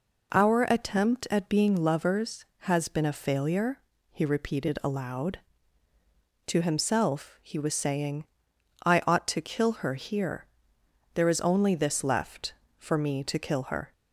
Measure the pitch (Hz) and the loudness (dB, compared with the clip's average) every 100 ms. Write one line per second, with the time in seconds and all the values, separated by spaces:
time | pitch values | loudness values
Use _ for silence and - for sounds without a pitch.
0 | _ _ _ 190 208 233 247 233 - 196 | _ _ _ 2 4 4 2 0 0 0
1 | 208 240 - 208 196 208 208 190 160 160 | 2 0 0 -2 2 4 4 4 2 2
2 | 180 202 233 - - _ - 170 156 170 | 0 -2 -4 -10 -18 _ 0 0 2 0
3 | 151 143 - 139 143 180 233 269 _ _ | 0 -2 -2 0 0 0 -2 -6 _ _
4 | _ - 151 143 - 143 160 147 143 135 | _ -4 0 0 -2 -2 -2 -2 -4 -4
5 | 127 127 160 - _ _ _ _ _ _ | -6 -4 -6 -6 _ _ _ _ _ _
6 | _ _ _ _ - 175 170 156 - 220 | _ _ _ _ -2 0 0 0 0 2
7 | 196 143 - - - 160 151 - 147 139 | 2 -2 -8 -20 -10 -4 -4 -2 -2 -2
8 | 147 143 - _ _ _ _ _ 170 175 | -4 -6 -12 _ _ _ _ _ 2 4
9 | - 170 - - - - 226 226 143 131 | 4 2 0 -6 -6 0 0 0 -4 -6
10 | - 208 175 - - _ _ _ _ _ | -6 -4 -4 -6 -14 _ _ _ _ _
11 | _ - 170 160 175 185 202 165 147 - | _ 0 2 2 2 2 2 2 0 0
12 | 139 120 - - - - _ _ - 160 | 0 -2 -2 -12 -14 -14 _ _ -2 0
13 | 147 139 139 160 - 143 - - - _ | 0 -2 -4 -6 -2 -4 -2 -6 -8 _
14 | _ | _